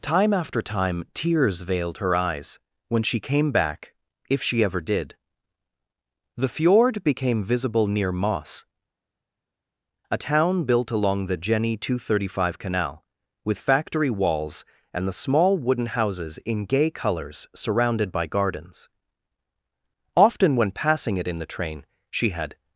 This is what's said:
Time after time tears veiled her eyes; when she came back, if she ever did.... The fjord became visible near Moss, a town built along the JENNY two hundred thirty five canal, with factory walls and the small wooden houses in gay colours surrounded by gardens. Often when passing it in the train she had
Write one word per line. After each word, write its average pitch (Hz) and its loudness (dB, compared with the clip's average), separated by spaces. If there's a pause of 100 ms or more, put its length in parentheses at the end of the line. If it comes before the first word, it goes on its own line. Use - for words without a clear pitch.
Time 196 4
after 165 -2
time 90 0
tears 139 2
veiled 87 -2
her 92 2
eyes; 82 -2 (300)
when 113 0
she - -2
came 147 0
back, 78 -2 (360)
if 135 0
she 113 2
ever 92 0
did.... 82 -4 (1200)
The 127 -2
fjord 214 4
became 127 0
visible 113 2
near 101 0
Moss, 90 -2 (1500)
a 107 0
town 160 0
built 120 2
along 98 0
the 90 0
JENNY 110 0
two - -4
hundred 123 -2
thirty 101 -2
five 90 0
canal, 87 -4 (400)
with 107 0
factory 147 0
walls 80 -2 (260)
and 92 -2
the 95 -2
small 175 2
wooden 120 0
houses 98 -2
in 107 -2
gay 139 2
colours 82 -4
surrounded 110 0
by 85 -2
gardens. 87 -4 (1300)
Often 180 4
when 110 2
passing 147 -2
it 90 -2
in 85 -4
the 80 -8
train 78 -8 (240)
she 110 -2
had 82 -8 (180)